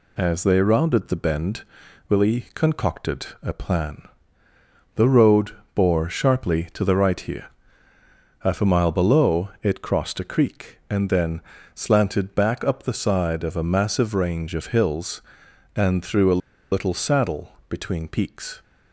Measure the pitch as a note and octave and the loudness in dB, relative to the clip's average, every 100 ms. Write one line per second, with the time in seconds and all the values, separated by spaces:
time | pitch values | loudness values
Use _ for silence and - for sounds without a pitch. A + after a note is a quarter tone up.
0 | _ - F2 E2+ G2 F#2 G2+ A2+ E3 - | _ -4 -2 0 2 2 4 2 2 0
1 | - F2 D#2+ D2+ E2+ A2 - - - - | 0 -4 -2 -2 -4 -6 -14 -20 -20 -20
2 | _ G2+ G#2 A#2+ - - D#3+ D#3+ F2 - | _ 2 2 0 -6 -2 -2 0 -4 -4
3 | - C#2 - - - - - F2 D2+ D2 | -6 -6 -10 -10 -8 -8 -2 -2 -2 -10
4 | - _ _ _ _ _ _ _ _ - | -20 _ _ _ _ _ _ _ _ 0
5 | B2 B2+ A2 G#2+ G#2 - _ - F#2 E2 | 4 6 6 6 2 -10 _ 0 2 2
6 | E2 - C3+ B2+ - E2 E2+ - F#2+ F#2 | -2 0 0 0 0 -2 -2 -4 0 2
7 | G2 F#2 - D2+ - _ _ _ _ _ | 2 0 -6 -10 -12 _ _ _ _ _
8 | _ _ _ _ F#2+ F2 G2+ F2+ E2+ E2+ | _ _ _ _ -4 0 2 4 2 2
9 | F#2 D3 A#2+ E2 G2 - G#2 - - E2+ | 4 4 2 0 -4 -4 -4 -2 -2 -2
10 | C#2+ - F#2 - C#3 - - - _ G2+ | -2 -8 -4 0 -2 -2 -20 -20 _ -2
11 | G2 F#2 E2 E2 - - - - - G#2+ | 0 0 0 -4 -10 -20 -20 -14 2 2
12 | G2+ G#2 F#2+ - G#2 B2 C#3 B2+ - - | 4 -2 -2 0 0 0 -4 -4 -6 -4
13 | - F#2+ E2+ E2 E2 E2+ E2 F#2 G#2 - | -2 0 0 -2 -4 -4 0 0 0 0
14 | A2+ G2+ F2 E2 D#2+ D#2+ - A#2 F#2 D2+ | 0 0 -2 -4 -4 -6 -2 0 0 -2
15 | F2 - - - - _ _ - G2 F#2 | -8 -12 -16 -20 -20 _ _ -2 0 0
16 | - G#2 F#2+ F2+ _ _ _ F#2+ F#2+ F2 | 0 2 4 2 _ _ _ -2 -2 -4
17 | - C#3+ G2+ D#2 D#2+ - _ F2 - F2 | 0 0 0 -4 -12 -20 _ -10 -4 -4
18 | D#2+ - G2 - - - _ _ _ | -2 -4 -4 -6 -16 -16 _ _ _